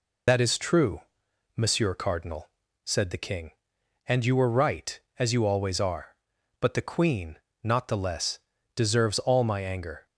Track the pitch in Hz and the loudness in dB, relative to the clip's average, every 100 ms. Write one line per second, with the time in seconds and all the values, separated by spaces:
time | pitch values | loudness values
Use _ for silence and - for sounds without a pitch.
0 | _ _ - 123 120 - - 175 127 80 | _ _ 2 4 2 0 2 2 2 -2
1 | _ _ _ _ _ - 110 - 104 90 | _ _ _ _ _ -2 0 2 0 0
2 | 101 87 87 78 - _ _ _ - - | -2 -2 -4 -10 -12 _ _ _ -4 -2
3 | 98 - - 95 78 _ _ _ _ _ | -2 -4 -6 -8 -8 _ _ _ _ _
4 | - 123 120 131 127 117 147 85 - - | -2 0 2 4 4 4 2 0 -8 -12
5 | _ - 123 120 104 101 98 90 98 82 | _ -4 0 2 2 2 0 0 -2 -2
6 | - _ _ _ _ _ 123 - - - | -10 _ _ _ _ _ -2 -2 -4 0
7 | 170 113 82 78 _ _ 110 120 - 107 | 2 0 -6 -14 _ _ 0 0 0 -2
8 | 92 82 - - _ _ _ - 107 117 | -2 -4 -6 -8 _ _ _ -2 2 2
9 | 113 - - 127 117 101 95 92 85 76 | 2 0 0 2 2 -2 -4 -6 -8 -12
10 | _ | _